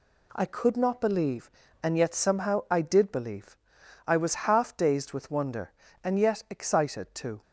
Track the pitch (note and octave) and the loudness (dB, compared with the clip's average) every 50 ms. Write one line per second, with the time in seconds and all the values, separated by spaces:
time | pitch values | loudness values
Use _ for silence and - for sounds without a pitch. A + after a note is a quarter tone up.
0 | _ _ _ _ _ _ - - C4+ - - - - A#3+ A3+ A#3+ B3 B3 B3 - | _ _ _ _ _ _ -4 -4 -4 -4 -4 0 0 0 2 2 0 0 0 0
1 | - G#3+ G3+ F#3 D#3+ C#3+ B2+ A2+ - _ _ _ _ _ _ _ - E3 E3 E3 | -2 0 0 2 0 0 -2 -4 -10 _ _ _ _ _ _ _ -4 -2 2 2
2 | E3 E3 - - - G3 G3 F#3+ F#3+ G3+ G3+ G#3 - _ F3+ F3 D#3+ C#3+ F3+ G3 | 2 2 2 -2 0 0 0 0 -2 -2 -2 -2 0 _ 0 0 0 4 4 4
3 | G#3+ G3 - C3 A#2 A#2 G#2 G2 - - - _ _ _ _ _ - - - - | 4 4 -2 -8 -6 -6 -10 -10 -12 -18 -20 _ _ _ _ _ -20 -20 -20 -12
4 | _ - E3 E3 E3 D#3+ - - - - G#3+ A3+ A#3+ - - - F3+ D3+ C#3+ C#3+ | _ 0 2 2 2 0 -2 -2 2 2 2 2 2 -2 -4 0 2 2 2 0
5 | C#3 - - C#3 - - D3 D3 C#3+ C3+ A#2+ A2+ F2+ - _ _ _ - _ _ | -4 -6 -10 -10 -8 -4 -4 -4 -2 -2 -6 -8 -8 -10 _ _ _ -20 _ _
6 | - F#3 F#3+ G3 G#3 A3 G#3+ - - _ - _ - - - E3 D3+ C#3 - A2 | -4 -2 0 2 2 2 0 -2 -10 _ -16 _ -4 0 2 2 2 0 -4 -10
7 | F#2 _ _ - - B2 G#2+ G#2 _ _ | -12 _ _ -10 -8 -8 -10 -10 _ _